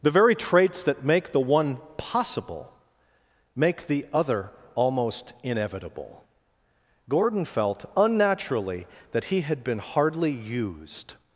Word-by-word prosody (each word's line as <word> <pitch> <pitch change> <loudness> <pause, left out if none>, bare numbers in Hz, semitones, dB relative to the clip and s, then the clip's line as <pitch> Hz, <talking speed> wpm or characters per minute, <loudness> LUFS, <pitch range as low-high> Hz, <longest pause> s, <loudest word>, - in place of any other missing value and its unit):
The 150 0 +4
very 220 +6 +7
traits 180 -1 +3
that 140 -3 -1
make 165 +5 +3
the - - +3
one 140 0 +2 0.2
possible, 245 +1 -4 0.8
make 170 +2 +1
the 145 -1 -1
other 105 - 0 0.2
almost 125 -1 -1
inevitable. 105 -7 -6 0.8
Gordon 210 -6 +1
felt, 100 -6 -2
unnaturally, 195 - +2 0.2
that 115 - -2
he 190 -1 0
had 150 -5 -4
been 120 -3 -2
hardly 155 +6 0
used. 110 - -8
145 Hz, 115 wpm, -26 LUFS, 115-180 Hz, 0.8 s, very